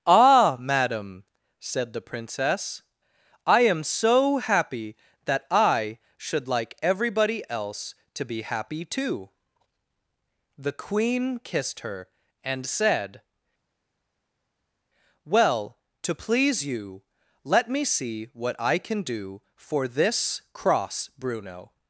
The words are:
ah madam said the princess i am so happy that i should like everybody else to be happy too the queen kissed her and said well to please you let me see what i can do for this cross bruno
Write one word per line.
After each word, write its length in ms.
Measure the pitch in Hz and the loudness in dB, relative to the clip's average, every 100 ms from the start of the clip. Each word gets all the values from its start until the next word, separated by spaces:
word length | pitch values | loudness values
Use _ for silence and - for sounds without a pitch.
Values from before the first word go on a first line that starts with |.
| - | 8
ah 500 | 190 262 269 190 123 | 8 10 8 6 2
madam 640 | 127 139 123 113 101 92 _ _ _ _ | -2 0 2 -2 -6 -14 _ _ _ _
said 340 | - 131 120 | -6 -4 -4
the 80 | 113 | -6
princess 800 | - 120 113 - 135 190 - - _ _ _ _ _ _ | -8 -10 -10 -4 -2 -2 -4 -12 _ _ _ _ _ _
i 160 | - 220 | 4 6
am 220 | 240 165 | 6 2
so 560 | 151 - 220 247 277 277 | -2 0 4 4 4 0
happy 580 | 226 196 156 120 107 - _ _ | 2 0 0 -6 -8 -12 _ _
that 200 | - 139 _ | -2 -2 _
i 480 | 190 208 127 107 113 _ _ | 4 4 2 -2 -8 _ _
should 300 | - 156 127 | -4 -4 0
like 280 | 123 117 - | -2 -2 -2
everybody 680 | 170 185 233 208 214 226 - | -2 0 -2 0 0 -2 -6
else 420 | 117 104 104 - - _ | -4 -4 -8 -14 -16 _
to 100 | - | -8
be 160 | 120 113 | -4 -4
happy 420 | 107 113 - 156 | -4 -6 -4 -8
too 460 | 170 - 277 123 95 _ _ _ _ _ _ _ _ _ _ _ _ - | -6 -4 -4 -4 -8 _ _ _ _ _ _ _ _ _ _ _ _ -8
the 160 | 139 | -8
queen 640 | - - 202 226 247 254 247 | -6 -4 0 0 0 -2 -6
kissed 440 | - 160 131 - | -4 -4 -4 -8
her 280 | 113 98 92 _ _ _ | -10 -10 -12 _ _ _
and 220 | 131 131 | -6 -6
said 560 | 127 - 214 139 98 104 _ _ _ _ _ _ _ _ _ _ _ _ _ _ _ _ _ _ _ _ 147 | -6 0 0 0 -4 -12 _ _ _ _ _ _ _ _ _ _ _ _ _ _ _ _ _ _ _ _ 0
well 500 | 208 196 120 107 _ _ _ | 4 4 2 -4 _ _ _
to 140 | - | -6
please 500 | 160 - 240 277 208 | -6 0 2 2 0
you 400 | 143 117 101 95 _ _ _ _ | -4 -6 -6 -14 _ _ _ _
let 260 | 135 202 226 | 0 0 2
me 140 | 277 | -4
see 440 | 285 - 127 110 110 | -2 -4 -4 -6 -10
what 280 | 117 120 - | -6 -6 -2
i 200 | 117 175 | 0 0
can 240 | - 214 | -2 -6
do 400 | 156 113 95 98 _ _ | -4 -6 -6 -12 _ _
for 320 | - 147 131 | -6 -4 -2
this 520 | 123 190 233 - - _ | 0 0 0 -6 -8 _
cross 560 | - 196 139 95 - - | -2 0 0 -2 -8 -12
bruno 640 | - 131 113 98 90 104 _ | -8 -6 -6 -8 -14 -18 _